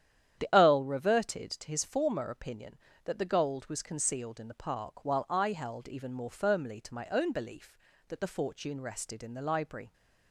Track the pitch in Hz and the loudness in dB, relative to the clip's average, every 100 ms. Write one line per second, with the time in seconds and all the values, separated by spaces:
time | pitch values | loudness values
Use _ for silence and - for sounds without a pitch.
0 | _ _ _ _ 156 202 165 139 135 139 | _ _ _ _ 6 10 10 8 2 0
1 | 175 226 - - - - - 151 - 269 | 4 2 2 -8 -10 -10 -6 -6 -2 0
2 | 302 185 113 123 - 110 123 - _ _ | 0 0 -4 -6 -8 -10 -12 -18 _ _
3 | - 113 185 185 143 135 - 151 - 151 | -8 -4 2 4 4 0 -6 -8 -6 -2
4 | - 135 117 113 113 - - 120 107 - | -2 -2 -6 -10 -14 -10 -6 -4 -6 -6
5 | 143 139 - 180 208 180 123 120 123 135 | 0 0 2 0 0 -2 -6 -8 -10 -10
6 | 127 127 120 - 202 196 127 107 - 120 | -8 -6 -8 0 2 2 0 -10 -10 -10
7 | - 226 349 190 113 107 - _ _ _ | -2 0 0 -2 -6 -12 -20 _ _ _
8 | _ 165 190 - 139 - 143 143 127 104 | _ -6 -4 -2 -4 -4 -8 -6 -6 -8
9 | - 113 117 123 147 160 156 117 107 _ | -10 -10 -10 -6 -2 -2 -2 -10 -14 _
10 | _ _ _ | _ _ _